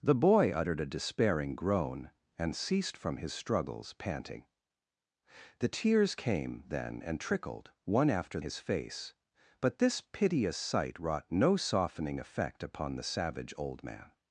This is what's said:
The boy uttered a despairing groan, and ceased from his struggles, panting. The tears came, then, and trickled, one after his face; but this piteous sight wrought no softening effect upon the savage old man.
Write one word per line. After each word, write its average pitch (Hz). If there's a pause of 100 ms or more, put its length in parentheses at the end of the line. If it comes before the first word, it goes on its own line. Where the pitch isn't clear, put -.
The 143
boy 160
uttered 80
a 78
despairing 73
groan, 71 (280)
and 82
ceased -
from 73
his 78
struggles, 73
panting. - (1120)
The 117
tears 220
came, 67
then, 58
and 80
trickled, 65 (140)
one 127
after 90
his 76
face; - (460)
but -
this 247
piteous 139
sight 73
wrought 80
no 143
softening 82
effect 71
upon 71
the 64
savage 65
old 67
man. 53 (180)